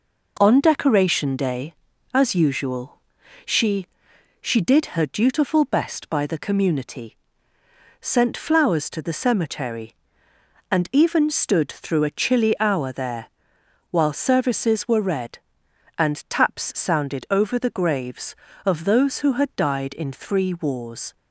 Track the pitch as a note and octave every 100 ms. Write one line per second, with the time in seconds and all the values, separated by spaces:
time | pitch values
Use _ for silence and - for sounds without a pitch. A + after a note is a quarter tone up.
0 | _ _ _ - G#3 B3+ D#4+ D4+ C#4+ G#3+
1 | F#3 - C#3 C3 C3+ B2+ D3+ _ _ _
2 | _ C4 C#4 F3+ D3+ C3+ C3+ B2+ B2+ _
3 | _ _ _ - - - A3 G3+ F3+ _
4 | _ _ _ _ - A#3 E3+ C#4+ - E3+
5 | D#3 - B3 - D4 D#4 C#4+ E3+ - -
6 | - D3+ C#3+ D#3 - G3+ F#3+ D3 B2 -
7 | A2+ _ _ _ _ _ _ _ _ _
8 | - B3 A#3+ - - D#4+ C#4 E3 - -
9 | D3+ D3+ B3+ A3 D#3 - B2+ A#2 A2 _
10 | _ _ _ _ _ _ _ F#3 F3 C#4
11 | D#4+ E4 D4+ - - F3+ C#3+ - - D#3+
12 | D3+ - - B3+ A3 G#3+ G#3+ F#3+ C3+ B2+
13 | B2+ A#2 - _ _ _ _ _ _ E3+
14 | D3+ C#3 - B3+ B3+ - A3+ A3 - A3
15 | F#3+ C#3+ A#2+ - _ _ _ _ _ -
16 | D#3 D3 - - C4 - - - - D#3
17 | C#3+ C3+ - G3 G#3 B3 B3 - F3 C#3
18 | B2 - - - - - - D#3+ E3+ A3+
19 | C#4 - C#4+ A#3+ C#4+ - D3+ C#3 C3+ -
20 | C#3+ C3 - G3 F#3+ E3+ D3 B2+ A#2 A#2
21 | - _ _